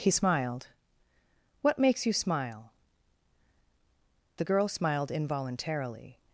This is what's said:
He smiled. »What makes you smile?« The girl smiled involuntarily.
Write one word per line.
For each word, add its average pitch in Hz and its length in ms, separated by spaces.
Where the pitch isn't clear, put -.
He - 80
smiled. 139 600
»What 294 180
makes 262 280
you 220 80
smile?« 120 580
The 165 80
girl 202 240
smiled 147 420
involuntarily. 135 1080